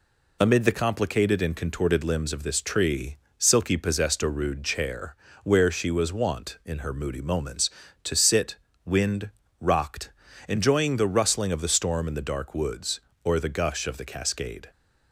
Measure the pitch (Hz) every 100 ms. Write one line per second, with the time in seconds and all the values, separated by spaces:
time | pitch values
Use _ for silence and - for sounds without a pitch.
0 | _ _ _ _ 104 123 113 - 117 107
1 | 104 110 104 101 87 78 85 - 90 82
2 | 82 82 76 71 73 - - 107 87 67
3 | 64 69 _ _ - 120 - 85 87 78
4 | 76 - 78 71 73 69 69 - 69 60
5 | - - - - 98 98 90 - 87 85
6 | 85 101 117 64 - - - 73 71 67
7 | 73 65 71 90 69 60 - - - _
8 | - - - 110 - - _ _ - 95
9 | 101 101 104 _ _ _ 82 82 73 -
10 | - _ - - - 104 98 147 151 127
11 | 101 104 107 - 101 82 85 - 87 85
12 | 80 73 71 71 67 78 73 57 - -
13 | _ _ - 82 78 71 82 - 76 65
14 | 65 65 62 - 64 55 - _ _ _
15 | _